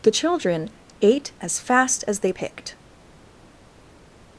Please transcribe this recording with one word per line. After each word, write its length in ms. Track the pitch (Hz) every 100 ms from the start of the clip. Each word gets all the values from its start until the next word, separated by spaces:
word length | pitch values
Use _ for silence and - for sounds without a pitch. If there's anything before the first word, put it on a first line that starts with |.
The 80 | 220
children 600 | - 320 349 196 165 156 - - -
ate 320 | 202 277 - -
as 180 | - -
fast 440 | - 254 262 - -
as 140 | 202
they 120 | 190
picked. 480 | - - - - - - - - - - - - - - - - - - - -